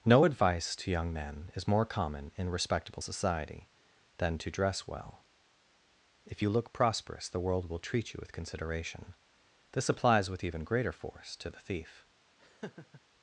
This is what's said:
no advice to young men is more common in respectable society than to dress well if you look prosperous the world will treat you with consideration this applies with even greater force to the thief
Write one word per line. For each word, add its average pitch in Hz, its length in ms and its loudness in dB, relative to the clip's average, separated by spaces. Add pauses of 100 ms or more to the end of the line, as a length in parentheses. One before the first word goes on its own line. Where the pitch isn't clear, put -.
no 127 220 10
advice 95 540 4
to - 160 -2
young 82 200 0
men 73 420 -6
is 92 120 -4
more 104 180 4
common 73 520 -4
in 90 140 -2
respectable - 520 -2
society 82 680 -4 (500)
than 82 200 0
to - 120 -6
dress 95 360 0
well - 380 -12 (1000)
if - 160 -4
you 104 100 4
look 113 220 0
prosperous - 560 0
the 92 100 -4
world 90 300 0
will 82 100 -4
treat - 340 -4
you - 60 -12
with - 140 -12
consideration 82 840 -8 (560)
this - 180 -2
applies 107 400 4
with 92 140 -6
even 80 220 -4
greater 113 280 0
force - 440 -12
to - 140 -10
the - 100 -20
thief - 460 -8 (1160)